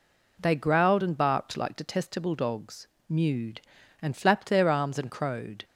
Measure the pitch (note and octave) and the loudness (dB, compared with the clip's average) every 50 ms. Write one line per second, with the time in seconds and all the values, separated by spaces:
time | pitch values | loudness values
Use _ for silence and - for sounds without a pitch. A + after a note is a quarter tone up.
0 | _ _ _ _ _ _ _ - F3+ E3+ E3 C#3 - D#3 D3+ E3 F3 F#3 G3+ G3+ | _ _ _ _ _ _ _ -4 0 0 0 2 2 2 4 6 6 6 4 4
1 | F#3+ F3+ D#3 C#3 D3 C#3 C3+ C3+ - - - - A#2 - - - - - - F#3 | 2 -2 0 2 2 2 2 0 -2 -6 -6 -6 -6 -6 -6 -8 -12 -6 -4 -4
2 | E3 - - F3+ E3 F3+ E3 C3+ C3+ A#2+ A#2 A2 G#2 - - - - _ _ _ | -6 -4 -8 -6 -4 -4 -2 -2 -2 -4 -4 -6 -10 -14 -18 -20 -20 _ _ _
3 | _ _ D#3+ D#3+ E3 D#3 C3+ A#2+ A#2 A2+ A2 - _ _ - - - _ _ _ | _ _ -2 0 0 0 0 -2 -4 -8 -10 -14 _ _ -20 -20 -20 _ _ _
4 | - D3 B2+ - - F#3+ G3+ - - - G#3 F#3+ F#3 E3+ D3+ C#3+ C#3+ C#3 C3 D3 | -6 -6 -6 4 4 4 4 4 2 0 2 4 4 4 2 2 0 -2 -4 -6
5 | C3+ A#2 - - D3+ C#3 B2 A#2 A#2 A2+ G#2 G#2 - _ _ | -6 -8 -6 -6 -4 -4 -4 -6 -8 -12 -14 -14 -18 _ _